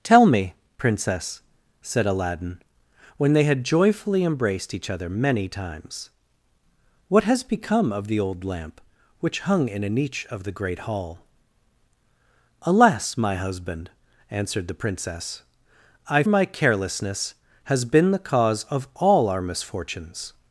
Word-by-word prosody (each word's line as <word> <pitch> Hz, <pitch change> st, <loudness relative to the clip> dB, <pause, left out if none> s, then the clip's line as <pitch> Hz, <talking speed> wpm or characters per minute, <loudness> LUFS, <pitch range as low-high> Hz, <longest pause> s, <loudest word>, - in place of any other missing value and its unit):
"Tell 235 Hz, +2 st, +10 dB
me, 95 Hz, -, +3 dB, 0.2 s
Princess," 105 Hz, -7 st, -2 dB, 0.4 s
said -, -, -1 dB
Aladdin, 90 Hz, -2 st, -4 dB, 0.6 s
when 145 Hz, 0 st, +3 dB
they 150 Hz, 0 st, +6 dB
had 145 Hz, -4 st, +2 dB
joyfully 195 Hz, -, +3 dB
embraced 120 Hz, -, -1 dB
each -, -, -7 dB
other 90 Hz, -, -6 dB
many 110 Hz, 0 st, 0 dB
times, 85 Hz, -9 st, -10 dB, 1.0 s
"what 210 Hz, +2 st, +5 dB
has 255 Hz, +2 st, +2 dB
become 220 Hz, -, 0 dB
of 100 Hz, 0 st, -6 dB
the 110 Hz, -1 st, -1 dB
old 95 Hz, -2 st, -4 dB
lamp 85 Hz, -5 st, -8 dB, 0.4 s
which 165 Hz, -, -2 dB
hung 175 Hz, -8 st, +1 dB
in 100 Hz, -1 st, -6 dB
a 100 Hz, -, -3 dB
niche 135 Hz, +7 st, -2 dB
of 100 Hz, -, -9 dB
the 100 Hz, -, -7 dB
great 95 Hz, -2 st, -6 dB
hall?" 95 Hz, -6 st, -8 dB, 1.4 s
"Alas! 210 Hz, +5 st, +5 dB
my 105 Hz, -6 st, 0 dB
husband," 90 Hz, -2 st, -8 dB, 0.4 s
answered 100 Hz, -2 st, -4 dB
the 95 Hz, -, -6 dB
Princess, 90 Hz, -5 st, -6 dB, 0.6 s
"I 145 Hz, 0 st, +4 dB
my 200 Hz, -3 st, +4 dB
carelessness 100 Hz, -, -1 dB, 0.3 s
has 130 Hz, -3 st, 0 dB
been 155 Hz, +10 st, +5 dB
the 195 Hz, -, +1 dB
cause 115 Hz, -, +1 dB
of 135 Hz, -1 st, -4 dB
all 185 Hz, -, +5 dB
our 95 Hz, -1 st, -2 dB
misfortunes." 90 Hz, -1 st, -7 dB
105 Hz, 140 wpm, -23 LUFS, 95-155 Hz, 1.4 s, Tell